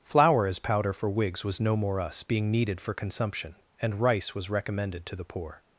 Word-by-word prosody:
Flour 145 Hz, -4 st, +6 dB
as 95 Hz, -1 st, -2 dB
powder 105 Hz, -2 st, +1 dB
for 105 Hz, +2 st, -3 dB
wigs 100 Hz, -3 st, -1 dB
was 100 Hz, -2 st, -1 dB
no 110 Hz, -1 st, +2 dB
more 100 Hz, -2 st, -1 dB
us, 90 Hz, -4 st, -3 dB
being 105 Hz, -2 st, 0 dB
needed 110 Hz, -5 st, +1 dB
for 110 Hz, -, -4 dB
consumption, 100 Hz, -5 st, -2 dB, 0.2 s
and 110 Hz, -2 st, -2 dB
rice 120 Hz, -6 st, +3 dB
was 100 Hz, -1 st, -6 dB
recommended 100 Hz, -4 st, -3 dB
to 100 Hz, -, -7 dB
the 90 Hz, -, -8 dB
poor. 85 Hz, -3 st, -10 dB
100 Hz, 205 wpm, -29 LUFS, 95-110 Hz, 0.2 s, Flour